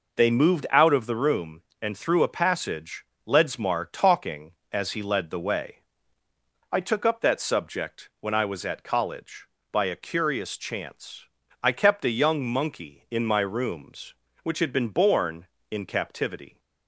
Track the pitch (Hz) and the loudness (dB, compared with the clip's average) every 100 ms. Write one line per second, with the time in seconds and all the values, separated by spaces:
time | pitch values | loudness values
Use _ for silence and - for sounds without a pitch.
0 | _ - 117 120 160 170 - 139 165 139 | _ 2 2 6 4 2 2 6 6 4
1 | 113 113 143 117 80 80 _ _ 107 104 | 0 -2 0 0 -4 -12 _ _ -8 -6
2 | - 170 135 - 175 180 - 80 80 - | 0 2 2 0 -2 0 -4 -6 -8 -16
3 | _ _ - 139 151 127 98 85 85 - | _ _ 2 4 4 0 0 0 -4 2
4 | 190 175 92 76 78 _ _ 104 98 110 | 4 4 0 -8 -12 _ _ -4 -4 -6
5 | 101 101 82 87 90 92 65 - _ _ | 0 -2 0 -4 -2 -2 -4 -16 _ _
6 | _ _ _ _ _ _ _ 185 180 214 | _ _ _ _ _ _ _ -4 0 0
7 | 220 226 135 104 - 110 82 95 78 - | 0 2 2 2 0 0 0 -6 -6 -10
8 | - _ 107 107 104 95 95 82 - 120 | -20 _ -2 0 0 -2 -6 -6 -2 0
9 | 98 73 - - - _ _ 107 98 87 | 0 -6 -14 -20 -20 _ _ -2 0 -4
10 | - 165 156 131 92 - - 110 76 - | -6 -2 -2 -2 -6 -10 -8 -8 -8 -14
11 | - - - _ _ _ 127 127 202 202 | -18 -18 -20 _ _ _ -2 4 4 4
12 | 131 113 147 160 123 123 156 - 156 71 | -2 2 2 2 0 -2 -2 -6 -16 -16
13 | _ 117 113 107 101 110 123 80 71 - | _ -2 2 2 2 -2 -4 -6 -10 -18
14 | - _ _ _ 165 160 156 131 117 120 | -18 _ _ _ -6 -2 -2 0 -2 2
15 | 208 139 87 82 87 _ _ 107 95 101 | 4 4 0 -6 -16 _ _ -8 -4 -4
16 | 85 - 127 87 71 _ _ _ | -4 -6 -6 -6 -16 _ _ _